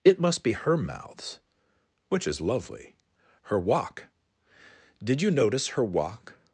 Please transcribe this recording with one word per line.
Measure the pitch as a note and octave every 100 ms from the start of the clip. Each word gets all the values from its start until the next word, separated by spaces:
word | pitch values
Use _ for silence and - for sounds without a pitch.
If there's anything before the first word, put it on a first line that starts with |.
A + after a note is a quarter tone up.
It | - F#3
must | E3+ E3
be | A#2+
her | G2 D3+ E3
mouths, | E2+ A1+ - - - - _ _ _ _ _ _ _
which | F#3 -
is | D2+
lovely, | E2 A#2+ - A1 - _ _ _ _ _
her | - G#2
walk | F2+ D3 - - - _ _ _ _ - - - _ _
did | G#2 C3+
you | G#3
notice | C#3+ A2 C3 -
her | -
walk? | A2+ F2 D#2 G#2+ - - _